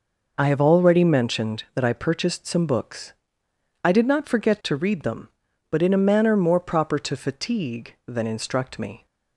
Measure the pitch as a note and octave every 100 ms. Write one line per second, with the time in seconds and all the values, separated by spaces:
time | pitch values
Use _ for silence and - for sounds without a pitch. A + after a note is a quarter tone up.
0 | _ _ _ - C#3+ C#3 D3 F3 F3+ F3
1 | F3 C#3+ A#2+ - A2 A2 - - B2 A#2+
2 | - E3 F3 - - F3 E3 A2+ - -
3 | - _ _ _ _ _ _ _ F3 G3+
4 | A#3+ C#4+ - A3+ A3 G#3 - C#3+ F#3+ F#3+
5 | A#2+ A2 - _ _ _ _ D#3 F3+ G3
6 | G3 G#3 A3 G#3 E3 F3 - E3 D3+ D3
7 | - C3+ - - - A#3 C#3+ A#2 - _
8 | - A#2+ A2+ A2 - C3 C3 - G#2 G2
9 | _ _ _